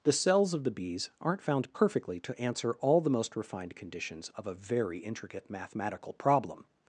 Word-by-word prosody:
The 150 Hz, -, +7 dB
cells 185 Hz, +5 st, +5 dB
of 150 Hz, -, -3 dB
the 125 Hz, -, +1 dB
bees 90 Hz, -1 st, -5 dB
aren't 170 Hz, +5 st, 0 dB
found 140 Hz, -4 st, 0 dB
perfectly 140 Hz, -, +2 dB
to 130 Hz, -, -8 dB
answer 120 Hz, -1 st, 0 dB
all 150 Hz, +6 st, +6 dB
the 155 Hz, -, +1 dB
most 115 Hz, -4 st, +1 dB
refined 105 Hz, -5 st, -7 dB
conditions 80 Hz, +1 st, -8 dB
of 110 Hz, -, -10 dB
a 95 Hz, -, -5 dB
very 110 Hz, +6 st, -2 dB
intricate 110 Hz, +1 st, -9 dB
mathematical -, -, -6 dB
problem! 140 Hz, 0 st, +2 dB
125 Hz, 185 wpm, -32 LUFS, 105-150 Hz, -, The